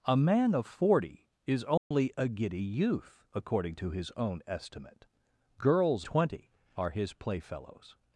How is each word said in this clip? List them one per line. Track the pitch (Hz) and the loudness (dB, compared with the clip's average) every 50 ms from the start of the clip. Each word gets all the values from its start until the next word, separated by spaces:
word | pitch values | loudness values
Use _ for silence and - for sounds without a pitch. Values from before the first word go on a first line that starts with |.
| _ | _
A | - 131 | 4 4
man | 131 143 170 202 240 254 240 185 | 4 6 4 4 4 4 4 2
of | 127 110 | 0 -2
forty | - - - 175 202 202 147 90 76 - - _ _ _ _ _ | -4 -4 0 4 4 4 4 4 0 -10 -18 _ _ _ _ _
is | - 135 127 117 | -2 -2 -2 0
only | 139 151 156 _ _ 147 143 135 127 - | 0 -2 -2 _ _ 0 2 2 2 0
a | - 131 | -2 -2
giddy | 127 110 101 110 98 87 90 | -2 0 -2 -2 -2 -2 -4
youth, | 101 98 101 127 196 240 190 - - - - _ _ _ _ | -4 -4 -2 0 0 0 0 -2 -6 -12 -20 _ _ _ _
according | 104 - - 117 101 87 85 82 | -10 -4 -2 -2 -2 -2 -2 -6
to | - 92 90 | -6 -6 -4
his | 85 92 85 - - | -4 -4 -6 -6 -6
own | - 120 107 90 80 - | -6 -4 -4 -4 -8 -8
estimate. | - 95 85 - - - - 101 - - _ - _ _ _ _ _ _ _ _ _ _ _ | -8 -8 -8 -8 -12 -16 -16 -16 -16 -20 _ -20 _ _ _ _ _ _ _ _ _ _ _
Girls | - 135 160 185 180 165 135 101 | 2 4 4 4 4 2 2 0
twenty | - - - 151 170 147 - - _ _ _ _ _ _ _ | -4 -2 0 0 0 0 -2 -10 _ _ _ _ _ _ _
are | - 90 87 | -4 -4 -2
his | 76 104 104 95 - | -2 -2 -4 -4 -6
playfellows. | _ - 117 98 87 - - - 71 - - - - - - - _ _ _ _ | _ -6 -4 -4 -4 -6 -10 -12 -12 -12 -16 -20 -20 -20 -20 -20 _ _ _ _